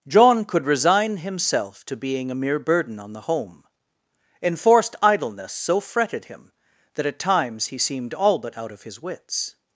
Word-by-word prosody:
John 225 - +7
could 170 -7 -1
resign 180 - +3
himself 180 - -3
to 135 - -7
being 135 -1 -5
a - - -6
mere 135 +3 -2
burden 160 -10 -1
on 105 +1 -14
the 110 - -13
home. 155 - -5 0.8
Enforced 225 +7 +4
idleness 110 - +1
so 175 +3 0
fretted 230 +2 -3
him - - -19 0.4
that 150 - -3
at 145 - -4
times 155 - 0
he 130 - -11
seemed 130 -2 -2
all 195 -3 +2
but 120 - -11
out 115 -1 -9
of 105 - -18
his - - -14
wits. - - -6
150 Hz, 170 wpm, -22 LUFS, 125-195 Hz, 0.8 s, John